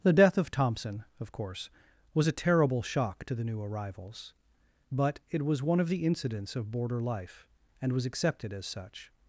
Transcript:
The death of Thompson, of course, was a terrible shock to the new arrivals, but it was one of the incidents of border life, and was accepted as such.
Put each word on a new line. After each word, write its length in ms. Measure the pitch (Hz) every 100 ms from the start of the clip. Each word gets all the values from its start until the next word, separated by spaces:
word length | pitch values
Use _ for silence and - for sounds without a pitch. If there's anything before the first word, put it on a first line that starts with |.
The 100 | 185
death 260 | 160 196 196
of 100 | 170
Thompson, 540 | - 131 110 110 104 - _
of 120 | 110
course, 380 | - 98 92 - _ _ _ _
was 120 | 156 151
a 60 |
terrible 500 | - 175 170 139 127
shock 440 | - 147 113 - -
to 100 | 117
the 80 |
new 180 | 117 110
arrivals, 720 | 104 107 101 92 92 110 - _ _ _ _ _ _
but 300 | 127 139 - _
it 140 | 165
was 180 | 143 147
one 160 | 143 175
of 120 | 170
the 160 | 180 160
incidents 500 | 170 127 110 98 127
of 160 | 107
border 300 | 120 120 120
life, 440 | 120 110 90 - _ _ _ _
and 100 | 131
was 140 | 127 123
accepted 480 | - 170 - 110
as 120 | 98 -
such. 460 | 101 95 - - _